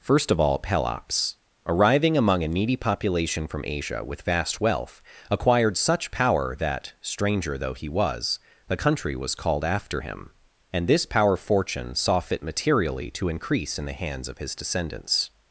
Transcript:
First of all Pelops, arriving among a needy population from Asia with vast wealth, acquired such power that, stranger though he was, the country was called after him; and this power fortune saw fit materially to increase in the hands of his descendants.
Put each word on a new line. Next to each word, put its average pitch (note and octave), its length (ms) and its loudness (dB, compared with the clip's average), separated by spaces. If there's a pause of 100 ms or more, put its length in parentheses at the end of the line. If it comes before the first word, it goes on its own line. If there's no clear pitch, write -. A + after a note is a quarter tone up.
First C#3 300 2
of E2+ 80 4
all C#2 180 4
Pelops, - 760 -2 (320)
arriving B2+ 500 4
among F#2+ 260 4
a D#2 40 0
needy G2+ 280 2
population F2 720 0
from D2 180 -6
Asia C#2 400 -6
with C#2 200 -8
vast E2+ 360 -2
wealth, F2 400 -2 (300)
acquired A2+ 480 4
such - 320 0
power D2 460 0
that, D2 460 -4
stranger G2+ 540 -2
though C2 200 -4
he D#2 120 -10
was, D2 520 -2 (280)
the F#2+ 100 -2
country E2+ 420 0
was C2 180 -4
called D2+ 300 -2
after E2 360 -2
him; G1+ 340 -10 (380)
and F2 160 0
this D#3 200 4
power G#2 280 4
fortune D#2 600 0
saw F#2 240 0
fit - 240 -4
materially D#2 680 0
to - 180 -4
increase D#2+ 520 -2
in D2 60 -6
the C#2 80 -6
hands C#2+ 360 -6
of C2 80 -12
his - 180 -8
descendants. - 760 -4 (200)